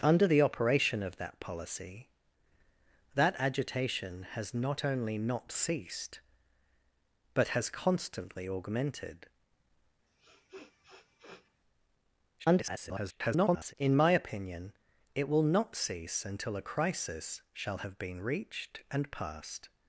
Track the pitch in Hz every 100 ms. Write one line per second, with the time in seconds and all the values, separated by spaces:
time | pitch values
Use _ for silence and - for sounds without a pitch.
0 | 147 170 196 147 143 - 117 139 - 110
1 | 95 - 85 - - 85 80 - 90 101
2 | - _ _ _ _ _ _ _ _ _
3 | _ 135 160 - 135 127 123 131 127 -
4 | 92 90 92 - 104 120 131 143 143 131
5 | 113 107 113 123 - - - 160 87 -
6 | - - _ _ _ _ _ _ _ _
7 | _ _ _ - 117 120 - - 185 180
8 | - - 95 - 92 95 95 113 143 -
9 | 87 80 - _ _ _ _ _ _ _
10 | _ _ _ - _ 381 - _ _ 381
11 | _ _ - - _ _ _ _ _ _
12 | _ _ _ _ 165 180 - - - 98
13 | 123 - - 151 196 175 - - 139 135
14 | 160 180 - 104 92 87 95 - _ _
15 | _ - 143 151 151 185 226 - - 90
16 | 82 - 98 95 120 101 - - 175 -
17 | - 80 - - _ - - 95 101 92
18 | 92 90 107 165 220 - - - _ 139
19 | 143 - 85 78 - - - _